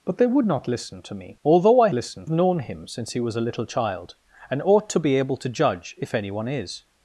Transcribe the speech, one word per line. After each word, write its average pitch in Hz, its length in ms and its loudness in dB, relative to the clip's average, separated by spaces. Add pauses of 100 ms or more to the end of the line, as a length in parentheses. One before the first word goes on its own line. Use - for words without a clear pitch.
But 185 140 -4
they 240 80 4
would 247 220 2
not 151 240 -2
listen 107 340 -6
to - 120 -14
me, 92 280 -16
although 180 380 6
I 220 120 6
listen 113 360 -6
known 175 300 2
him - 280 -10
since - 260 -10
he 127 60 -2
was 117 160 -2
a 117 60 -2
little 117 240 -4
child, 95 520 -4 (340)
and 135 100 -4
ought 202 300 4
to - 80 0
be 143 180 2
able 135 200 0
to - 120 -6
judge, 113 480 -2
if - 160 -8
anyone 104 340 -4
is. 127 360 -8 (220)